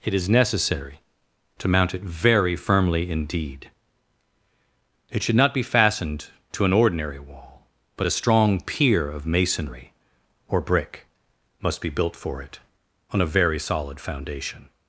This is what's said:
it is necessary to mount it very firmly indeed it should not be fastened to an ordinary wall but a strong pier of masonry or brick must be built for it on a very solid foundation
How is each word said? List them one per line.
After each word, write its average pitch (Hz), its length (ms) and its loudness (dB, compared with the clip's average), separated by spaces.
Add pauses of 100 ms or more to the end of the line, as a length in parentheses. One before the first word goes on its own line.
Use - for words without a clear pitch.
it 101 100 0
is 90 140 0
necessary 87 720 0 (580)
to - 80 -4
mount 92 260 2
it 92 100 -8
very 90 520 2
firmly 87 540 2
indeed 78 600 -6 (1400)
it 117 100 -2
should 113 140 0
not 135 180 4
be 131 80 -4
fastened 104 640 0 (260)
to 101 120 0
an 92 80 4
ordinary 82 460 2
wall 69 480 -18 (300)
but 87 100 -2
a 87 60 0
strong 110 500 2
pier 95 480 0
of 73 160 -8
masonry 85 680 -2 (540)
or 90 140 0
brick - 440 -2 (540)
must 87 220 -2
be 82 80 -4
built 85 260 -2
for 69 260 -8
it - 180 -18 (520)
on 101 80 0
a 90 60 2
very 80 340 2
solid 71 400 -4
foundation 71 720 -10 (180)